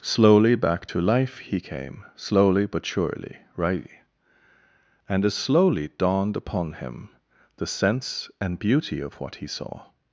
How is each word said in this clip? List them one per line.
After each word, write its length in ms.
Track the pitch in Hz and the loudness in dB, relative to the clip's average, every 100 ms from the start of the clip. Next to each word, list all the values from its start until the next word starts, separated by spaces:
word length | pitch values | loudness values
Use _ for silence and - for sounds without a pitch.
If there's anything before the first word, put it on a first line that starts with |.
Slowly 540 | - - 107 107 113 | -4 6 8 8 6
back 320 | 117 87 85 - | 2 0 -2 -4
to 140 | 87 | -2
life 380 | 90 123 131 - | 2 0 -2 -8
he 200 | - 92 | -6 -6
came; 460 | - 71 67 - - | -6 -10 -10 -14 -20
slowly, 520 | - - 101 101 92 101 | -18 0 4 4 4 0
but 180 | - | -4
surely; 540 | - - 82 - - - _ - | -4 -2 -2 -4 -12 -16 _ -4
right 320 | 85 92 - - _ _ _ _ _ _ _ _ _ _ - | -2 -2 -8 -20 _ _ _ _ _ _ _ _ _ _ -4
and 160 | 98 | 0
as 100 | 101 | 0
slowly 540 | - - 147 190 92 76 - | 0 0 2 4 0 -4 -2
dawned 400 | 92 98 101 101 | 0 0 -2 -4
upon 360 | - 101 82 | -4 -4 -4
him 360 | 76 65 60 104 _ _ _ _ _ | -8 -12 -12 -18 _ _ _ _ _
the 100 | 87 | -8
sense 600 | - 98 123 - - - _ | 0 0 0 -6 -12 -14 _
and 200 | 95 87 | -6 -2
beauty 420 | 104 139 - 71 | 0 0 0 -8
of 180 | 71 - | -8 -10
what 180 | 69 - | -12 -10
he 100 | 78 | -12
saw. 400 | - - - - _ _ | -10 -10 -12 -16 _ _